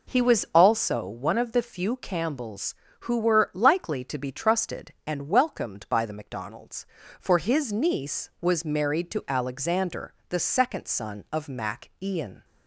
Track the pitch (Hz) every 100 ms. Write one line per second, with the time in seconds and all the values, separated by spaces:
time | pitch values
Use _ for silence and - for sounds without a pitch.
0 | - 254 247 226 - 160 190 226 - 127
1 | 98 117 139 214 240 240 - - 185 254
2 | - 175 165 131 113 101 - - _ _
3 | - 240 220 214 - 185 240 370 - 135
4 | 127 143 139 - 220 226 - - - _
5 | - 143 139 208 311 - 117 101 - 117
6 | 113 101 - 101 92 113 113 - - -
7 | - - - 175 175 302 262 208 330 196
8 | 143 - - _ 175 170 151 147 147 156
9 | 175 - - 131 123 131 143 180 185 -
10 | - _ _ 175 - 247 254 185 - -
11 | 107 104 - 156 147 127 107 113 - _
12 | 196 180 110 98 _ _